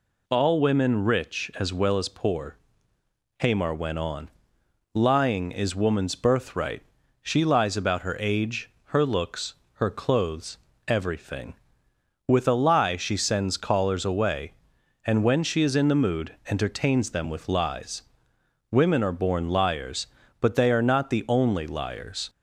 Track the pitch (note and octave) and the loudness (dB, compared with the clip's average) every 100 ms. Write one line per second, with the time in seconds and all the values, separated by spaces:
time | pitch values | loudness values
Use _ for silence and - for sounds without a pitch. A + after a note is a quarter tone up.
0 | _ _ _ B2 D3 E3 C#3+ C#3 C3 A2+ | _ _ _ 2 4 4 4 4 4 2
1 | G2+ G#2+ D#2+ - - - F#2 F2+ G2 G2+ | 2 2 0 -8 -10 -4 -4 0 2 0
2 | F2+ - A2 E2 D2 - _ _ _ _ | -2 -2 -2 -2 -6 -16 _ _ _ _
3 | _ _ _ _ B2+ G#2 E2+ D#2+ E2 D#2+ | _ _ _ _ 0 0 -2 -4 -6 -4
4 | D#2+ D2 D#2+ _ _ _ _ _ _ A2 | -4 -6 -12 _ _ _ _ _ _ 0
5 | A#2+ C#3 C3+ G2 F2+ F#2 G2 F#2 G#2+ G#2+ | 2 2 2 0 -4 -4 -4 0 2 2
6 | F#2 - A#2+ B2+ - F2+ D#2 - _ _ | -2 0 2 2 -2 -6 -4 -6 _ _
7 | _ _ - D3 D#3+ C3+ G#2 G2+ F#2+ F2+ | _ _ -2 0 2 2 2 0 0 0
8 | F#2 - G#2 G#2 A2 A#2 - _ _ C#3+ | -2 -4 -2 -2 -4 -6 -12 _ _ 0
9 | D3 G2 E2+ - - - _ _ G#2+ - | 0 0 -2 -8 -10 -12 _ _ -4 -2
10 | - B2+ F2 D#2+ - - _ _ - A2+ | 0 0 0 -4 -12 -18 _ _ -2 -2
11 | F#2 D#2+ - C#2 A#1+ - _ _ _ _ | 0 -6 -8 -12 -12 -18 _ _ _ _
12 | _ _ - B2+ B2+ B2 D3 E3 G2 F2+ | _ _ 2 2 4 2 4 4 2 -2
13 | - G2+ - G#2 G2 - - G2+ F#2+ F#2 | -4 -2 0 0 0 -4 0 0 2 0
14 | G2 F#2 G#2+ D2 C#2 _ _ _ _ _ | -2 0 0 -2 -8 _ _ _ _ _
15 | - A2 G#2+ C#3+ D#3+ D#3+ D3+ C3+ C#3+ C#3+ | 0 2 4 2 0 0 0 2 2 2
16 | A2+ D#2+ D#2 - - G2+ G2+ - C#3 C3 | 2 -2 -6 -12 -6 -2 -2 0 0 0
17 | G#2+ F2 D#2+ D#2 - F#2 D#2+ B1+ - - | 0 -4 -6 -6 -2 -2 -2 -6 -12 -14
18 | _ _ _ _ _ _ _ A#2 E3+ D3 | _ _ _ _ _ _ _ 2 4 2
19 | G2+ F2 F#2 F2 E2+ F#2 F#2 D#2 B1+ - | 0 0 0 0 0 2 2 0 -8 -10
20 | - _ _ _ A#2+ A2+ B2 A#2+ A#2+ C3+ | -12 _ _ _ 0 2 4 4 2 2
21 | C3+ A2+ - B2 B2+ F#2+ D#2 D2+ B1+ A#1+ | 0 -4 0 0 2 0 -4 -6 -8 -10
22 | - G2 - _ | -12 -10 -12 _